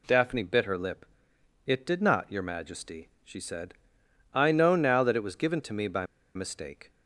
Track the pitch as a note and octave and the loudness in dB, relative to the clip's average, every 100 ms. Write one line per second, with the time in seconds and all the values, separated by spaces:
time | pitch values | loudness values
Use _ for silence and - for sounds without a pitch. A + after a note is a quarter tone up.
0 | - B2+ B2 B2+ F2+ B2 G2 F#2 F#2 E2 | 4 2 4 -2 0 0 0 -4 -4 -8
1 | - _ _ _ _ _ - C3 D3 F3+ | -16 _ _ _ _ _ -2 -2 -2 0
2 | G3+ A2 - G2 F2+ F2 D#2+ E2+ - E2 | 2 2 -2 -6 -6 -8 -10 -14 -14 -16
3 | E2 _ - G2 - F2 F2 - _ _ | -16 _ -16 -14 -10 -10 -10 -16 _ _
4 | _ _ _ C3 D3 D#3 E3 F3+ C#3+ B2+ | _ _ _ 2 4 6 6 6 4 4
5 | B2 A#2 G2+ - D#3+ E3 - G#2+ G#2 F#2+ | 4 0 -4 -4 -2 -2 -4 -6 -4 -4
6 | F2+ _ _ F#2 F#2 - D2 C#2+ - _ | -6 _ _ -10 -10 -10 -14 -14 -20 _